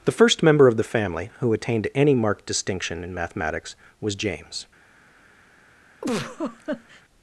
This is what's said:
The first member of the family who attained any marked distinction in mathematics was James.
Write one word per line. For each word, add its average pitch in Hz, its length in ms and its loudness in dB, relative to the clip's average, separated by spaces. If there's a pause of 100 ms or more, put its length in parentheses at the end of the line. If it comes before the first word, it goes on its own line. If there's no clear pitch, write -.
The - 60 2
first - 300 4
member 151 260 8
of 113 100 4
the 110 60 0
family 95 460 -4 (120)
who 120 120 2
attained 110 400 -2
any 143 220 4
marked 110 320 0
distinction 92 560 -6
in 90 100 -10
mathematics 85 640 -6 (240)
was 104 160 -4
James. 87 500 -8 (2500)